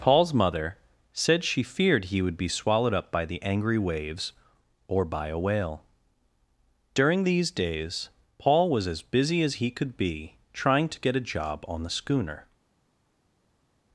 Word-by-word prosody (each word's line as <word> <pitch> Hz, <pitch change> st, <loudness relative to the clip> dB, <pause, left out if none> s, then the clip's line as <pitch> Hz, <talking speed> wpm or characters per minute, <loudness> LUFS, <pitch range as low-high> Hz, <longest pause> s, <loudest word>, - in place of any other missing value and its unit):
Paul's 150 Hz, +5 st, +6 dB
mother 90 Hz, -6 st, +1 dB, 0.3 s
said 165 Hz, +2 st, +3 dB
she 150 Hz, -5 st, +1 dB
feared 125 Hz, -, +2 dB
he 95 Hz, 0 st, -1 dB
would 90 Hz, -2 st, -2 dB
be 90 Hz, +2 st, -3 dB
swallowed 110 Hz, +7 st, +2 dB
up 95 Hz, -4 st, -2 dB
by 85 Hz, -, 0 dB
the 85 Hz, +2 st, -7 dB
angry 105 Hz, +3 st, 0 dB
waves 80 Hz, -3 st, -3 dB, 0.5 s
or 95 Hz, 0 st, +1 dB
by 75 Hz, -2 st, -5 dB
a 80 Hz, +1 st, -5 dB
whale. 90 Hz, -4 st, -2 dB, 1.1 s
During 160 Hz, +8 st, +4 dB
these 175 Hz, -2 st, +2 dB
days, 85 Hz, -, -3 dB, 0.3 s
Paul 165 Hz, +5 st, +5 dB
was 110 Hz, -8 st, +1 dB
as 85 Hz, -2 st, -5 dB
busy 150 Hz, +7 st, +2 dB
as 145 Hz, -3 st, 0 dB
he 120 Hz, -3 st, -1 dB
could 130 Hz, 0 st, -5 dB
be 80 Hz, -4 st, -4 dB, 0.2 s
trying 140 Hz, +4 st, +3 dB
to -, -, -9 dB
get 130 Hz, 0 st, 0 dB
a 135 Hz, -, +1 dB
job 75 Hz, -10 st, -5 dB
on 85 Hz, -1 st, -6 dB
the 85 Hz, -, -7 dB
schooner. 115 Hz, -, -2 dB
105 Hz, 160 wpm, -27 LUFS, 85-135 Hz, 1.1 s, Paul's